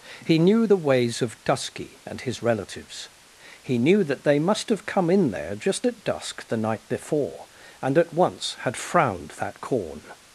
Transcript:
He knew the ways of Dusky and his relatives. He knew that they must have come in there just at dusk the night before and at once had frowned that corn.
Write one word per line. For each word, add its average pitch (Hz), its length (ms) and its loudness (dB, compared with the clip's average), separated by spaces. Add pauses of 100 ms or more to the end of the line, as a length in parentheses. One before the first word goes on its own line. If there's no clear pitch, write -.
(240)
He 165 140 4
knew 214 280 6
the 196 120 4
ways 127 440 2
of 117 220 -4
Dusky - 600 -4
and 101 160 -10
his 113 220 -8
relatives. - 680 -4 (520)
He 127 160 -2
knew 180 260 4
that 139 200 -4
they 147 160 4
must 190 300 0
have 208 160 -2
come 175 240 0
in 185 200 4
there 82 260 -6
just 196 320 -2
at 247 180 -4
dusk - 440 -8
the 120 100 -2
night 110 300 -4
before - 600 -4 (340)
and 139 160 2
at 165 160 2
once 143 480 0
had - 140 -4
frowned 101 560 0
that - 280 -8
corn. 80 520 -6 (240)